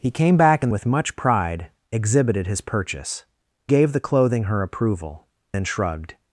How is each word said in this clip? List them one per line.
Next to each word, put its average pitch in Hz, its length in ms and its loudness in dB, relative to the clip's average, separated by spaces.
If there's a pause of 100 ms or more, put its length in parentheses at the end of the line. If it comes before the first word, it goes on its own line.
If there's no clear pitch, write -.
He 131 80 -2
came 165 260 2
back 156 300 4
in 120 80 0
with 104 140 -2
much 139 320 -2
pride 85 480 0 (260)
exhibited 110 560 0
his 101 140 -4
purchase. - 640 -6 (400)
Gave 147 260 2
the 139 80 -2
clothing 123 440 2
her 101 180 -2
approval 87 640 -4 (260)
then 98 140 -2
shrugged. 80 480 -4 (200)